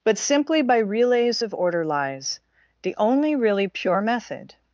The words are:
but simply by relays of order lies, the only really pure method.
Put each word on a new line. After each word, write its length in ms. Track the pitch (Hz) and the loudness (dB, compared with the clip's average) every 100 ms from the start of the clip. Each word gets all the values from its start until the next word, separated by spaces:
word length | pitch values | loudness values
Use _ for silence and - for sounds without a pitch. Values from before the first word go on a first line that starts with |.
but 140 | 220 220 | 2 0
simply 440 | - 285 294 320 | 2 0 2 0
by 160 | 254 240 | 4 2
relays 640 | 208 214 247 247 240 226 | 2 0 2 2 2 0
of 120 | 226 | -4
order 300 | - 180 170 | -2 -2 0
lies, 560 | 160 147 135 135 135 - _ _ _ _ | -2 -2 -2 -6 -10 -12 _ _ _ _
the 120 | 185 - | -8 -2
only 380 | 214 269 302 294 | 2 2 0 0
really 320 | 226 196 196 | 0 0 -2
pure 340 | - 185 180 | -4 -2 0
method. 540 | 214 240 - 127 98 _ _ | 0 -4 -6 -14 -14 _ _